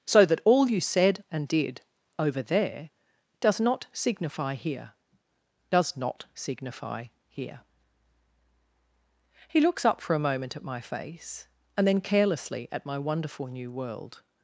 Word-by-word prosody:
So 210 -2 +9
that 165 -2 +1
all 255 +4 +7
you 210 -5 +2
said 190 +3 +3
and 155 -4 -4
did, 145 -5 0 0.4
over 145 -4 0
there, 165 -2 -1 0.5
does 215 -1 +3
not 240 +3 +1
signify 155 - -3
here 140 -2 -7 0.8
does 180 -5 +3
not 125 -1 -6
signify 125 -4 -8 0.2
here!" - - -10 1.9
He 320 - +4
looks 335 -5 +3
up 230 - +4
for 165 - 0
a 155 - +1
moment 135 -1 -2
at 150 - -11
my 125 -2 -7
face, 160 +7 -10 0.3
and 200 0 +4
then 195 0 +4
carelessly 195 -11 +1
at - - -6
my 140 0 -5
wonderful 150 -1 -4
new 125 -1 -10
world. 125 -4 -9
155 Hz, 140 wpm, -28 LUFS, 135-195 Hz, 1.9 s, So